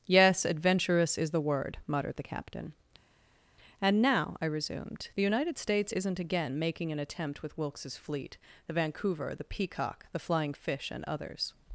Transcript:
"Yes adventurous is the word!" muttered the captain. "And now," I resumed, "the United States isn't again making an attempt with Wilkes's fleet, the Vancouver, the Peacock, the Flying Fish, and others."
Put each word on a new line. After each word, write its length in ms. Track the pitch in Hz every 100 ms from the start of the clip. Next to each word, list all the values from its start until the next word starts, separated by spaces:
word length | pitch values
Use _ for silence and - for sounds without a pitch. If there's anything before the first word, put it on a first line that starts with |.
| -
"Yes 380 | 185 190 185
adventurous 720 | - 156 180 185 - 175 165 -
is 140 | 156
the 80 | 160
word!" 380 | 147 139 135 -
muttered 300 | - 143 -
the 80 | -
captain. 500 | - - - - 170 - _ - _ _ _ _ _ _ - _
"And 200 | 196 202
now," 360 | 254 220 156 -
I 60 | 160
resumed, 640 | 151 147 - - - - -
"the 60 |
United 360 | 196 220 320 277
States 360 | - 208 208
isn't 280 | - 190 185
again 400 | 170 180 147 139
making 320 | 165 - 165
an 80 | 151
attempt 420 | 147 - 151 143
with 160 | 151 -
Wilkes's 400 | 147 - 139 -
fleet, 400 | - 143 - - - - -
the 60 |
Vancouver, 600 | 160 156 - 202 156 131
the 80 | -
Peacock, 600 | - - 190 - 120 - -
the 80 | 160
Flying 340 | - 160 151
Fish, 380 | 143 - 135 -
and 120 | 131
others." 480 | - 147 - - - - -